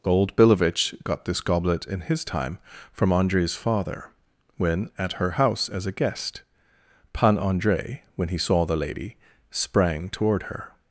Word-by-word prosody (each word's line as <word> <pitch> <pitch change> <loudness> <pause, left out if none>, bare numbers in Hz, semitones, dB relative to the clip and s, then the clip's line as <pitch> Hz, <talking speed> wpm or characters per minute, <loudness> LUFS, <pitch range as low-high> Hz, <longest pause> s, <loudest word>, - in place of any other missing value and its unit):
Old 95 +1 +2
Billevich 95 -7 +5
got - - -4
this - - -1
goblet 85 -1 0
in 95 -2 -6
his 160 - -2
time 65 -6 -5 0.3
from 95 - +2
Andrei's 90 -1 +2
father, 110 -5 -3 0.5
when 85 +5 -1
at 95 -1 -3
her 90 -2 -2
house 130 +1 +2
as 95 -2 -6
a 95 - -3
guest. - - -3 0.7
Pan 105 -2 +4
Andrei 100 - -1
when 90 -3 -3
he 90 - -3
saw 85 +1 +2
the 80 - -1
lady 75 -2 -6 0.3
sprang 90 -2 +1
toward 105 -1 0
her. - - -10
95 Hz, 155 wpm, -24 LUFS, 85-105 Hz, 0.7 s, Billevich